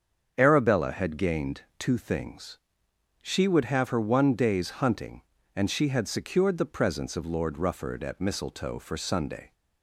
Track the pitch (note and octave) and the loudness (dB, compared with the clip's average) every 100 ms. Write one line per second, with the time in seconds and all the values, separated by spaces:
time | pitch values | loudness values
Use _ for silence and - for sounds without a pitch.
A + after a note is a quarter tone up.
0 | _ _ _ - C3+ D3+ A#2 G2 C2+ - | _ _ _ 4 6 6 6 4 2 -2
1 | F2+ D2+ F#2 D#2+ C#2 C#2+ - _ - B2 | -4 0 0 0 -4 -8 -14 _ -2 -2
2 | - D#2+ B1 C2+ - - _ _ _ _ | -2 -4 -4 -14 -20 -20 _ _ _ _
3 | _ _ - - G3 E3+ A#2+ C3+ B2 A#2+ | _ _ -6 0 4 4 4 -2 0 0
4 | G#2+ B2+ C#3 A2+ A#2+ F#2+ E2+ - C3 G#2 | 2 4 4 4 2 2 -2 -2 0 0
5 | A1+ A#1 _ _ _ - G2+ - D3+ C3 | -6 -14 _ _ _ -2 -2 0 0 0
6 | G2 - - F#3 G3 F3 D#3+ - G#2+ D2 | -2 -6 -2 0 0 0 -6 0 0 0
7 | C2 F2 E2 E2 E2 C#2+ F2 - B1+ B1 | -6 -6 -4 -2 -2 -2 -2 -2 -8 -6
8 | C2 - F#2+ - C#2 - C2 B1 - D#2+ | -8 -4 -4 -4 -8 -8 -8 -8 -8 -8
9 | - F#2 C#2+ A#1+ - _ _ _ | -4 -2 -2 -8 -16 _ _ _